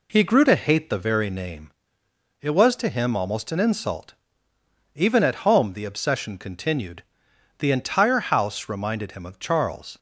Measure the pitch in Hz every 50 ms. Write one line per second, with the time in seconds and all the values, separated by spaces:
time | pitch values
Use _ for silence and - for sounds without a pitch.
0 | _ _ - 214 196 - 220 262 302 294 202 117 - 151 156 160 156 _ 113 95
1 | 92 110 110 110 107 101 95 95 92 90 82 76 76 76 _ _ _ _ _ _
2 | _ _ _ _ _ _ _ _ - 147 151 175 220 254 240 - - 185 101 120
3 | 120 123 117 101 92 92 104 113 - - 160 - 208 233 214 - - 107 85 82
4 | - - _ _ _ _ _ _ _ _ _ _ _ _ _ _ _ _ _ 143
5 | 175 220 220 240 170 131 123 - - 196 226 185 123 101 92 104 104 101 98 -
6 | - 151 139 - - 113 101 90 - 101 92 - - 156 160 143 104 87 85 -
7 | _ _ _ _ _ _ _ _ _ _ _ _ - 143 135 127 131 - - 190
8 | 202 240 254 240 - - 151 123 104 104 - - - - 107 98 101 107 110 110
9 | 104 95 - 98 87 87 98 _ - - 165 160 131 117 78 - - - - _